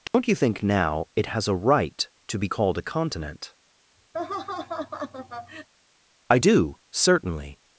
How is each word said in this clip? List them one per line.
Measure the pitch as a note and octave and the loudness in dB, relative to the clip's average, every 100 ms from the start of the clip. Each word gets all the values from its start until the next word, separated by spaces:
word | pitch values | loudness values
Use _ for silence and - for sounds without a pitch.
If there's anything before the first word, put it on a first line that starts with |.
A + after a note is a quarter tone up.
Don't | - B3+ B3 | 2 0 2
you | |
think | G3 B2+ G#2 | 2 2 2
now | G2+ G2+ E2 D#2 E2 | 2 2 2 0 -2
it | - - | -4 -2
has | A2 G#2 | -2 0
a | |
right | F#2 G#2+ C#3+ D#2+ - - _ - | 0 4 4 2 -4 -8 _ -8
to | G#2 | -4
be | F#2+ | -4
called | - G2 F2 | 0 0 0
a | - | -4
continent?" | D#3+ E3 F2 D2+ D2+ - _ _ _ _ _ _ D#4+ E4+ G#4 - F#4 - E4 D4 C#4+ D4 C4 B3+ A#3+ A#3+ D#4+ - _ _ _ _ _ _ | -4 -4 -4 -8 -10 -18 _ _ _ _ _ _ -10 -8 -8 -8 -10 -8 -8 -8 -10 -10 -10 -14 -14 -14 -18 -20 _ _ _ _ _ _
"I | B2 | 4
do, | E3 G#3 D#2 C#2+ _ | 6 6 4 -4 _
certainly." | - - F3+ F2+ D#2 C#2+ C#2+ _ | 0 2 2 0 -6 -10 -16 _